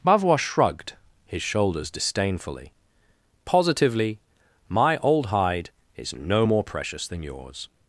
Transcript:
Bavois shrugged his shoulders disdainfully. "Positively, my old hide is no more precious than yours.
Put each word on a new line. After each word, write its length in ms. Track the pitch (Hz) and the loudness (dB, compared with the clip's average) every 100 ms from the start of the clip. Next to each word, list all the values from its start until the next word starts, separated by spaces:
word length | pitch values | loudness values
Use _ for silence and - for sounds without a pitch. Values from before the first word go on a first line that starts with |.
Bavois 340 | 170 208 190 151 | 4 4 4 2
shrugged 560 | - - 113 - - - _ _ | 2 2 2 0 -14 -20 _ _
his 160 | _ 85 | _ -8
shoulders 500 | - 107 101 80 - | -4 0 0 0 -8
disdainfully. 800 | - - - 98 92 - 65 71 _ _ _ _ _ _ _ | -6 -4 -2 -2 -2 -8 -12 -16 _ _ _ _ _ _ _
"Positively, 760 | - 180 175 151 139 113 110 107 _ _ _ _ _ | 2 2 4 2 2 2 -2 -4 _ _ _ _ _
my 300 | 98 143 160 | 2 2 2
old 300 | 131 156 110 | 2 2 2
hide 420 | 104 90 87 85 _ _ | 0 0 -2 -6 _ _
is 180 | - 60 | -12 -12
no 320 | 62 78 104 | -10 0 2
more 200 | 110 107 | 4 2
precious 460 | - 76 71 76 | 0 -8 -8 -10
than 180 | - 87 | -10 -10
yours. 460 | 76 67 65 67 - _ | -10 -12 -14 -16 -18 _